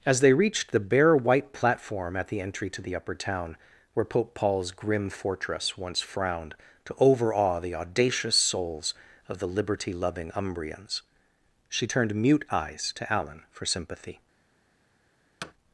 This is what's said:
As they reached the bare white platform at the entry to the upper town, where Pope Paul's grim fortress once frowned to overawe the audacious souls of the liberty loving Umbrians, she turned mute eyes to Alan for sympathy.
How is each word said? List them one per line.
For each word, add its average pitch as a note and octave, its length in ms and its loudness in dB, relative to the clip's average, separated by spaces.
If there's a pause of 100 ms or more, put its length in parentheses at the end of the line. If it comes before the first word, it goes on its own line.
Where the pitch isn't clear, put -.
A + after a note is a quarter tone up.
As C3 160 4
they C3 140 10
reached G3+ 380 2
the A2+ 80 2
bare C3 360 6
white C3 380 2
platform G2+ 640 -2
at F#2 120 -4
the G#2+ 120 -4
entry F#2+ 300 -6
to - 100 -12
the F#2 140 -6
upper F2 180 -6
town, F2+ 420 -4 (380)
where A2 120 2
Pope - 280 -2
Paul's F#2+ 380 0
grim G#2 380 -2
fortress - 680 -6
once F2+ 240 -6
frowned E2+ 540 -4 (300)
to - 120 -10
overawe A2 640 4
the F2 160 -6
audacious A2 600 0
souls E2+ 600 -2 (320)
of G2 100 -8
the F#2 100 -4
liberty G2 460 -2
loving F2 400 -4
Umbrians, F2+ 680 -6 (680)
she - 160 -2
turned A2 320 0
mute C3 340 4
eyes D#2 460 -4
to A2+ 160 -8
Alan D2+ 400 -4
for - 140 -12
sympathy. - 560 -8 (1500)